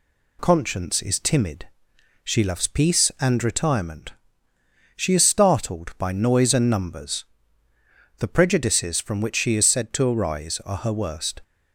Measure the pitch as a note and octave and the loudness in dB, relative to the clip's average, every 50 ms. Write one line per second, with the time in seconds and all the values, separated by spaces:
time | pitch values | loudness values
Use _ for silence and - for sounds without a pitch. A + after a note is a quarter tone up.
0 | _ _ _ _ _ _ _ - - - F3 E3 A#2 - - G2+ F2 E2+ - - | _ _ _ _ _ _ _ -4 2 4 4 4 2 -2 -6 -6 -6 -4 -4 -4
1 | - G2+ - - _ - - D3 G#2 E2+ C#2+ - - - _ _ _ _ _ _ | -2 -4 -6 -2 _ 2 2 2 2 0 -4 -10 -16 -20 _ _ _ _ _ _
2 | _ _ _ _ _ - - A#2+ G#2 F#2 F2+ - - - - - D3 E3+ E3+ - | _ _ _ _ _ -2 0 0 0 0 0 -4 -6 -4 0 2 2 2 2 2
3 | - - - - C#3 C3 B2 A#2 G#2+ A#2 - - - D#3+ C#3 A2 F2 E2 D#2 - | 0 0 0 -2 0 0 2 2 0 -2 -2 0 0 0 0 0 -2 -6 -10 -14
4 | - - - _ _ _ _ _ _ _ _ _ _ _ _ _ _ _ _ - | -16 -18 -20 _ _ _ _ _ _ _ _ _ _ _ _ _ _ _ _ -6
5 | - - F#3 F3 - - - - G#3 F#3+ D#3+ G#2 - - F2+ E2 E2+ - - _ | -2 0 2 4 4 2 4 6 6 6 6 2 0 -6 -10 -10 -10 -16 -10 _
6 | F#2+ F#2 F#2 F#2+ A2 B2 B2+ B2+ B2+ A#2+ C3+ B2+ A#2+ A#2+ A#2 G2 F#2 E2+ D2+ D#2 | -6 -4 -2 0 2 2 4 4 4 4 4 2 2 2 2 0 -2 -6 -10 -12
7 | D2 - - - - _ _ _ _ _ _ _ _ _ _ _ _ _ _ _ | -10 -8 -10 -10 -10 _ _ _ _ _ _ _ _ _ _ _ _ _ _ _
8 | _ _ _ _ - - - D#3+ F3+ F3 G3+ F3+ - - - - - F2 E2 - | _ _ _ _ -8 -2 2 2 4 4 4 0 0 0 0 0 -2 -4 -6 -6
9 | - - G#2+ G2+ G#2+ A#2 - - - A#2+ A2+ G#2+ G#2 - - B2+ A2 - - - | -6 -4 -4 -4 -4 -2 -4 -2 0 0 2 2 2 2 2 0 -4 -6 -2 0
10 | C3+ B2 A#2+ A2+ G2 D#2+ D#2 D2+ D2+ E2 - - - - G2 F#2+ - A#2 G#2+ G#2+ | 0 0 2 0 0 -2 -4 -6 -8 -8 -10 -10 -6 -8 -8 -4 -4 -4 -2 -2
11 | G#2 E2 D2+ D#2+ - - - - - _ _ _ _ _ | -4 -6 -6 -6 -8 -8 -8 -10 -20 _ _ _ _ _